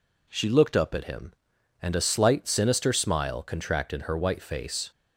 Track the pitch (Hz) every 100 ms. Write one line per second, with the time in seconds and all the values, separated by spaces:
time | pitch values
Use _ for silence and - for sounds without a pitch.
0 | _ _ _ - 110 131 151 95 80 76
1 | - 62 - _ _ _ _ _ 90 85
2 | - - 110 143 - - 107 127 131 -
3 | - 80 69 62 - 82 - 78 69 73
4 | 71 80 92 - - 71 85 - - _
5 | _